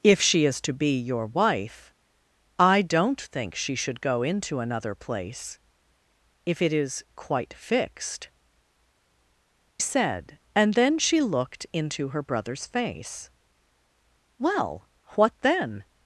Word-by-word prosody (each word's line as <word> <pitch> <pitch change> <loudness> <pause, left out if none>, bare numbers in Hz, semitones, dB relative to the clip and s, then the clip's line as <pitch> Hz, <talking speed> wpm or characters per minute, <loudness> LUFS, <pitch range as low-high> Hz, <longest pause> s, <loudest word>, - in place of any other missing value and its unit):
"If 205 -3 +9
she 165 -5 +6
is 135 -3 +1
to 150 - -2
be 140 0 +1
your 120 -2 -3
wife, 105 -1 0 0.6
I 190 +3 +8
don't 180 +10 +2
think 120 - -7
she 135 - -2
should 125 0 -3
go 125 -3 0
into 170 -3 -2
another 115 -3 -4
place. - - -8 0.9
If 175 0 -2
it 165 -2 +3
is 145 -4 -1
quite - - -4
fixed," - - -3 1.5
said, - - -1 0.2
and 210 0 +5
then 270 +7 +5
she 320 +1 +4
looked 130 - -2
into 155 -4 -3
her 150 +1 -4
brother's 120 0 -5
face. 245 -1 -5 1.1
"Well; 365 +8 -1 0.3
what 215 +2 +6
then?" 115 - +1
150 Hz, 125 wpm, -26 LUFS, 125-205 Hz, 1.5 s, If